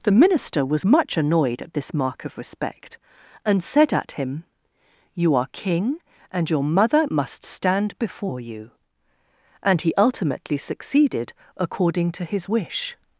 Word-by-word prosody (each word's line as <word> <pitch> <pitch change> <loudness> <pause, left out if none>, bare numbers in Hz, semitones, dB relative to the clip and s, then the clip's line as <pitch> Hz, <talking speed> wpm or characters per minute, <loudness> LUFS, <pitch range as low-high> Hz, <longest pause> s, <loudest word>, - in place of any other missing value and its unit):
The 210 - +3
minister 260 - +5
was 150 +7 0
much 300 - +4
annoyed 150 -5 +1
at 165 - -13
this 145 +1 -2
mark 130 -5 -3
of - - -9
respect, - - -7 0.5
and 200 -3 +2
said 295 - +5
at - - -1
him, 140 +3 -6 0.7
"You 170 -5 +2
are 125 0 +1
king, 195 - -2 0.3
and 175 -3 -2
your 155 -4 +1
mother 215 - +3
must 145 -4 -2
stand 195 +2 +1
before 200 - -5
you." 115 -2 -11 0.9
And 190 -4 +3
he 165 -2 +1
ultimately 195 - +1
succeeded 270 - 0 0.2
according 175 -1 0
to 180 +1 -6
his 195 +1 -4
wish. 230 - -2
175 Hz, 145 wpm, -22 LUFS, 150-210 Hz, 0.9 s, minister